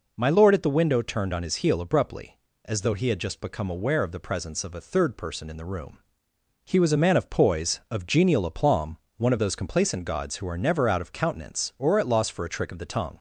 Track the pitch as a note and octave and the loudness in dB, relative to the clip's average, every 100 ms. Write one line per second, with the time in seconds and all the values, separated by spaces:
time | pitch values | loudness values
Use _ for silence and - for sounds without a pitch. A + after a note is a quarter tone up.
0 | _ - B2 F3+ G#3+ G3 D#3+ C#3+ E3 B2+ | _ -2 2 6 8 6 2 2 2 2
1 | A#2 A2 F#2+ F2 E2 - E3+ F2 F2 D3+ | 0 -2 -2 -2 -4 -2 0 0 2 0
2 | - - - _ _ _ - G#2+ A2 F#2+ | 0 -6 -14 _ _ _ -6 -2 -2 0
3 | B2+ G2 G2+ - - - G2 F2 A2+ D#3 | -2 -2 -4 -6 -10 -6 -6 -4 -2 -2
4 | F#2 F2 - F2+ E2 D#2 F2+ E2 - F#3+ | -2 -6 -6 -6 -6 -10 -10 -12 -4 0
5 | D#3+ - E2 - D#2+ D#2+ E2+ F#2+ C#2+ - | 0 -2 -10 -8 -10 -10 -8 -8 -8 -16
6 | _ _ _ _ _ _ - F#3+ E3+ D3 | _ _ _ _ _ _ 0 2 4 4
7 | F3 D#3 - - A#2+ D#2+ E2 - _ A2 | 4 4 0 4 4 4 -2 -6 _ -8
8 | F2 D3 F#3 C3+ E2+ - D3 G2+ D#2 D#2 | 0 4 4 4 0 0 2 2 -2 -10
9 | _ _ A#2+ A#2 G#2 - F#2+ E3+ G3 F#2+ | _ _ 0 2 0 -2 -2 0 0 -2
10 | E2+ D#2 C#2+ - F2+ E2+ B2+ E3+ A#2+ F#2 | -4 -4 -4 -6 -6 -2 0 2 2 0
11 | E2+ - E3 - D2+ - - _ C#3 G#3 | -2 -4 -4 -4 -10 -8 -8 _ 0 2
12 | B2+ A2+ G#2+ - E2+ - F2+ E2+ - A#2 | 2 2 0 -4 -6 -4 -6 -6 -6 -4
13 | E2 - | -4 -8